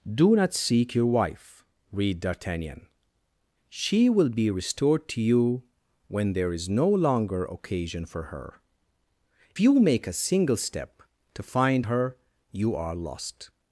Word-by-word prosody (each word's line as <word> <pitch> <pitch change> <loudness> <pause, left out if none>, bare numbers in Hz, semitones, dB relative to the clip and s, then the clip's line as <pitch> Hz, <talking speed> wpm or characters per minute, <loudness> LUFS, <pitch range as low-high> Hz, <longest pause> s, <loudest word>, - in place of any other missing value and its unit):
"'Do 165 - +5
not 190 -4 +2
seek 120 +1 +1
your 120 0 +3
wife,'" 120 -1 -2 0.3
read 100 -3 -2
D'Artagnan; 85 -4 -7 0.8
"'she 235 +5 +2
will 190 - +4
be 115 -2 0
restored 140 - 0
to 115 - -4
you 120 +2 +2 0.4
when 105 -1 -2
there 90 -1 -1
is 85 +1 -6
no 120 - +2
longer 120 - +1
occasion 85 -2 -7
for 80 0 -10
her. - - -14 1.0
You 265 +5 +6
make 120 - +3
a 95 - -6
single 175 - +1
step - - -7 0.3
to - - -10
find 130 -2 +1
her 125 +3 -2 0.3
you 110 +3 -2
are 80 0 -6
lost. 75 -7 -10
115 Hz, 140 wpm, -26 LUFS, 90-130 Hz, 1.0 s, You